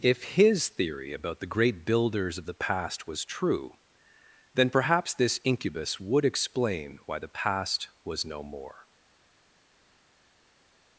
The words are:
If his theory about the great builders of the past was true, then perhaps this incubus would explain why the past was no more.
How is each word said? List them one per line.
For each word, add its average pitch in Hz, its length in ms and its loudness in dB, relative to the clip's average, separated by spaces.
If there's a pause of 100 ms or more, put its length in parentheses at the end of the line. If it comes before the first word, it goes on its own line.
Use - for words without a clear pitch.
If - 340 2
his 208 320 6
theory 71 460 -4
about 82 280 -6
the 90 100 -8
great 107 340 2
builders 107 540 0
of 82 80 -10
the 87 80 -8
past - 520 -4
was 78 200 -8
true, 87 480 -2 (800)
then 127 140 4
perhaps 135 440 2
this - 300 2
incubus 82 560 -2
would 117 240 2
explain 92 800 -2
why 78 140 -6
the 78 80 -8
past - 640 -2 (160)
was 82 180 -6
no 76 180 -8
more. 71 440 -12 (2250)